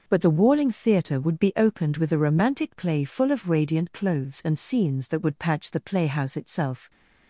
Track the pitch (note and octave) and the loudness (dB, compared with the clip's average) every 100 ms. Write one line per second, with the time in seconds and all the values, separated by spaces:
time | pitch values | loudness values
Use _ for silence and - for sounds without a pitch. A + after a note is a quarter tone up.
0 | _ F#3 F3+ D#3 A3 D4 C#4 - A3+ G3 | _ 2 2 4 4 4 0 0 2 2
1 | - C3+ D#3 D#3+ G3 - A3 - D#3 D3 | 2 -2 -2 2 0 4 0 2 -4 0
2 | D#3 D#3 D3+ D#3 A3+ C#4 D#4 - F3 D3+ | 0 2 2 2 2 0 -6 -4 -2 -2
3 | C#3 - C4 C#4 F3+ D#3+ D3+ D#3+ E3+ - | -2 -2 0 0 0 0 2 -2 -2 -4
4 | G3 D#3 C3+ - D#3+ D#3 - B3+ E3+ C3+ | -2 -2 -4 -6 -2 -2 0 0 0 -2
5 | B2+ D#3+ D#3+ C#3+ E3 D3+ - D#3 - F#3+ | -4 -2 -2 -2 -2 -2 -4 -6 -4 -2
6 | D#3 D3 C3+ D#3 - - C#3 B2+ - _ | 0 -2 -4 -6 -8 -4 -4 -4 -14 _
7 | _ _ | _ _